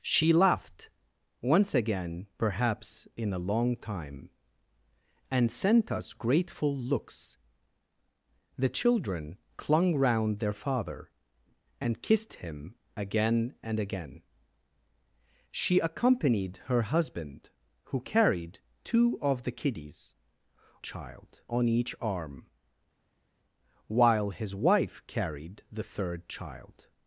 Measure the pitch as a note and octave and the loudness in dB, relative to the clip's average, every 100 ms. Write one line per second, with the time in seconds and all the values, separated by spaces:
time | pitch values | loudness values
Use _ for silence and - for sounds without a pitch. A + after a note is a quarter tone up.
0 | - - D#3+ D#3+ F#3 C#3+ - - - _ | 0 2 4 6 4 2 -4 -20 -20 _
1 | _ _ _ _ A#2+ E3 G3+ C3+ A2 F#2+ | _ _ _ _ 2 4 4 0 0 -2
2 | F2 E2+ G#2 _ A2 F#2+ A#2+ G#2 - - | -2 -6 -10 _ -2 2 0 0 -6 -10
3 | - - G#2+ F#2 F2+ A2 B2 A#2+ - G2 | -12 -6 -2 -2 0 0 0 -2 -4 -6
4 | D2 C#2 E2+ _ _ _ _ _ _ _ | -6 -10 -14 _ _ _ _ _ _ _
5 | _ _ _ C3 A#2 - F#3+ A#3 G#3+ F#2+ | _ _ _ 0 2 2 4 4 4 -4
6 | - - A2+ D3+ F3+ - D3 C#3 B2 D3 | -4 -4 2 2 0 -2 -2 -2 -2 -2
7 | - - - - _ _ _ _ _ _ | -2 -10 -10 -14 _ _ _ _ _ _
8 | _ _ _ _ _ - B2+ - A#3+ A#3+ | _ _ _ _ _ -2 0 2 2 2
9 | A#2 E2+ D2+ F#2+ _ - - D#3 F#3 D3+ | 0 -4 -4 -10 _ -12 2 4 4 4
10 | C3 A2+ A2 G#2 G#2 G#2 C#3 C3 E2+ D2 | 4 4 2 0 -2 -2 -2 -2 -2 -8
11 | - _ _ _ _ _ _ _ A#2+ A2 | -12 _ _ _ _ _ _ _ -4 -4
12 | - G#3+ - - F2 D2 D2+ - _ - | 2 0 0 -10 -10 -8 -10 -14 _ -8
13 | G2 G#2+ A2 A#2 A#2 - A2+ A2 G2+ F#2+ | -2 0 2 2 0 -6 -4 -4 -2 -4
14 | D2+ C#2+ _ _ _ _ _ _ _ _ | -6 -14 _ _ _ _ _ _ _ _
15 | _ _ _ _ _ - - F3+ E3 - | _ _ _ _ _ -2 2 2 0 0
16 | B3 B3+ C#3+ A2 F#2+ F#2 - B2 G#2+ D#3 | 2 4 4 2 0 -6 -2 0 2 0
17 | D3 F#2+ D2+ D2 - _ _ _ _ C3 | 0 -6 -8 -12 -20 _ _ _ _ -6
18 | - A3+ F#3+ F2+ E2+ - _ _ - A3+ | 0 2 2 2 -4 -12 _ _ 0 2
19 | A#3+ - C#3+ B2+ A#2+ - C#3+ G2 D2+ - | 2 2 0 0 -2 -2 -4 -4 -10 -12
20 | - _ _ _ _ _ _ _ - F2+ | -14 _ _ _ _ _ _ _ -10 -10
21 | C2+ B1+ - - - A#2+ A#2+ A#2 A#2+ - | -10 -14 -20 -20 -4 0 4 2 0 -4
22 | A2+ F#2 D2+ C2+ - _ _ _ _ _ | -4 -2 -6 -10 -16 _ _ _ _ _
23 | _ _ _ _ _ _ _ _ _ A2 | _ _ _ _ _ _ _ _ _ 4
24 | A#2+ A2 G#2 F#2+ G#2+ G2 C#3 G3+ D3+ - | 4 4 0 -4 -6 0 2 2 0 -8
25 | - A#2+ F2 D2 E2 G#2 _ A2 - - | -8 -4 -4 -6 -12 -14 _ -10 -8 -4
26 | F#2 F2 - - D#2+ B1+ - - - _ | -4 -4 -10 -12 -10 -12 -18 -20 -20 _